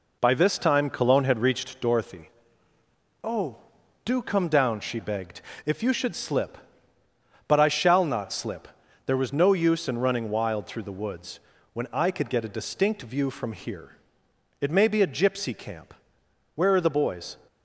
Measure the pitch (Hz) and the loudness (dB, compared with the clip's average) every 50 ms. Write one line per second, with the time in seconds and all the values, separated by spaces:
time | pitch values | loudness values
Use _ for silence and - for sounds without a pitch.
0 | _ _ _ _ - 123 131 127 175 202 - - - 165 143 143 143 143 - - | _ _ _ _ 2 2 4 4 2 2 2 2 2 4 4 4 2 0 -2 0
1 | 123 120 131 139 135 131 127 113 117 131 123 - - - - - - 120 120 117 | 4 6 6 4 4 2 0 2 2 0 0 0 -6 -10 -10 -4 0 0 0 0
2 | 104 - - 85 80 - _ _ _ _ _ _ _ _ _ _ _ _ _ _ | 0 -4 -14 -18 -18 -20 _ _ _ _ _ _ _ _ _ _ _ _ _ _
3 | _ _ _ _ - 220 233 220 180 135 107 - - _ _ _ _ _ _ _ | _ _ _ _ -6 -4 -2 -2 -4 -4 -6 -12 -20 _ _ _ _ _ _ _
4 | _ - 254 254 - - - 202 180 160 151 143 135 120 110 104 - - - 117 | _ -2 -2 -2 -2 0 0 0 2 4 4 4 4 4 0 -2 -6 -6 -6 -6
5 | 95 107 104 98 92 85 - - - - - - - 151 151 - 220 254 247 - | -4 -4 -6 -6 -6 -10 -16 -20 -18 -18 -18 -6 -4 -4 -2 0 0 0 0 0
6 | - 233 165 - - - 147 127 101 - - - - _ _ _ _ _ _ _ | -2 -4 -4 -4 -6 0 0 0 0 -2 -8 -20 -20 _ _ _ _ _ _ _
7 | _ _ _ _ _ _ _ _ _ - 151 147 147 156 - - - 175 175 190 | _ _ _ _ _ _ _ _ _ 2 4 4 4 4 2 2 4 4 4 4
8 | 180 151 127 107 98 92 - - - 110 92 85 - - - _ _ _ _ _ | 4 2 0 -2 -4 -6 -8 -6 -6 -6 -8 -8 -12 -20 -20 _ _ _ _ _
9 | _ - 135 131 131 110 143 147 175 196 196 175 165 165 165 160 - - 120 117 | _ -2 0 0 0 -2 2 4 4 4 4 4 2 2 2 0 -2 -4 -2 0
10 | 127 127 123 120 117 107 104 110 113 113 110 107 101 - - 117 101 101 95 95 | 0 0 0 0 -2 -2 0 0 0 0 0 -2 -6 -6 -8 -8 -8 -8 -8 -6
11 | 107 104 92 85 85 - - - _ _ _ _ _ _ _ 117 123 - - 131 | -6 -6 -8 -10 -12 -16 -16 -18 _ _ _ _ _ _ _ -6 -6 -4 -2 -2
12 | 160 190 185 - 147 - - 120 113 107 98 117 - - - - 196 208 220 - | -2 -2 -2 -4 -4 -2 -2 -2 -2 -2 -8 -8 -8 -8 -2 -2 -2 -2 -2 -6
13 | - 110 120 139 139 135 - - - 117 107 - - 123 101 82 78 - - _ | -10 -8 -4 -2 -2 -2 -4 -6 -8 -8 -8 -8 -8 -8 -8 -8 -12 -18 -20 _
14 | _ _ _ _ _ _ _ _ _ _ _ _ 147 139 156 190 214 220 202 214 | _ _ _ _ _ _ _ _ _ _ _ _ -4 0 2 2 2 4 4 2
15 | 196 156 127 123 180 196 - - - - 110 - - - 90 80 71 _ - _ | 0 0 2 0 0 0 0 -2 -8 -8 -8 -8 -10 -12 -12 -12 -16 _ -20 _
16 | _ _ _ _ _ _ _ _ _ _ _ - 170 196 196 185 160 165 135 147 | _ _ _ _ _ _ _ _ _ _ _ 0 2 2 2 4 2 2 2 2
17 | 147 113 90 87 - - - - _ _ _ _ | 0 0 -2 -6 -10 -14 -16 -18 _ _ _ _